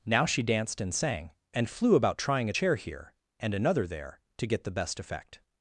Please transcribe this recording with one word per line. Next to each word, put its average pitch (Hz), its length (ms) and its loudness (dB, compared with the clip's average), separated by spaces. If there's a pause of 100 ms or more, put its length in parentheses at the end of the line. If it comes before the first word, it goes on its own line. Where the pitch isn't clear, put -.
Now 113 200 4
she - 160 0
danced 110 400 0
and 92 120 -2
sang, 85 360 -2 (240)
and 120 160 0
flew 226 260 4
about 110 220 4
trying 127 320 0
a 101 40 -4
chair 170 260 2
here, 71 400 -10 (240)
and 110 160 -2
another 117 320 2
there, 76 320 -8 (180)
to 123 100 -2
get 107 160 0
the 98 80 -6
best 90 280 -4
effect. - 420 -12 (200)